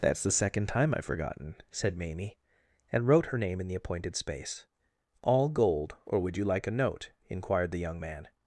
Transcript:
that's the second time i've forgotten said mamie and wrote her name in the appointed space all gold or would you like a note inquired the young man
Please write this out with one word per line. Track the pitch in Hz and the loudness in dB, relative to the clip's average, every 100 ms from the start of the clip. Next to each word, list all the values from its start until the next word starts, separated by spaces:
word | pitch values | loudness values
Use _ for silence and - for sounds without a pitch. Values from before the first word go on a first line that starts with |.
that's | 73 73 | 2 2
the | 98 | 0
second | - 101 104 101 | 2 2 0 0
time | 117 156 | 2 2
i've | - | 0
forgotten | - 82 78 - 76 - - | -2 -4 -4 -6 -12 -14 -12
said | - 104 87 | -2 -2 -2
mamie | 85 80 101 - _ _ _ _ _ | -6 -6 -8 -12 _ _ _ _ _
and | 120 120 | 0 6
wrote | 160 - | 6 4
her | 127 | -2
name | 98 92 | -2 -2
in | 92 | -4
the | 92 | -6
appointed | - 87 85 - | -4 -4 -4 -4
space | - 69 - - - _ _ _ _ _ | -6 -8 -10 -14 -16 _ _ _ _ _
all | - 131 143 | 2 4 4
gold | 147 107 76 76 - - | 4 4 4 -2 -10 0
or | 101 | 0
would | 90 90 | 0 0
you | 101 | 0
like | 95 101 | 0 0
a | |
note | 117 123 - - _ _ | 0 -2 -2 -14 _ _
inquired | 92 - 95 87 | -8 0 0 2
the | 87 | -2
young | 85 85 | -4 -6
man | 80 76 - _ | -8 -10 -14 _